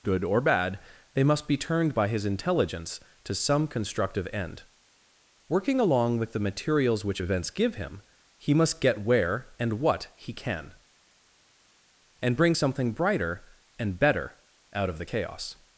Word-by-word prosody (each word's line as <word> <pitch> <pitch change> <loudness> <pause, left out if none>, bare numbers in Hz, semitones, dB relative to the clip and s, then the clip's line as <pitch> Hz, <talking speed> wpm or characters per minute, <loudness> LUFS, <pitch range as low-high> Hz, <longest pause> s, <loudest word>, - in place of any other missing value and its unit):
Good 95 -2 0
or - - +2
bad, 95 +2 +2 0.3
they 135 - +3
must 150 +1 +3
be 145 - +2
turned 165 +1 0
by 110 -4 +2
his 105 -1 -2
intelligence 100 - -1 0.2
to 100 - -5
some 145 +9 +3
constructive 120 -9 -3
end. - - -7 0.8
Working 205 - +1
along 120 - +3
with 115 0 -4
the 110 - -2
materials 110 +3 +1
which 100 -1 -2
events 90 -2 -2
give 230 +2 0
him, 100 +1 -10 0.3
he 145 - +1
must 160 0 +4
get 105 - +3
where 125 +3 +1
and 115 -3 -2
what - - +1
he - - -12
can, - - -7 1.5
and 125 -1 +1
bring 170 +1 +5
something 135 -6 +1
brighter - - -1 0.3
and 100 -6 -4
better - - +2 0.3
out 100 -2 -1
of 80 -3 -6
the 85 - -8
chaos. - - -5
120 Hz, 155 wpm, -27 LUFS, 100-150 Hz, 1.5 s, bring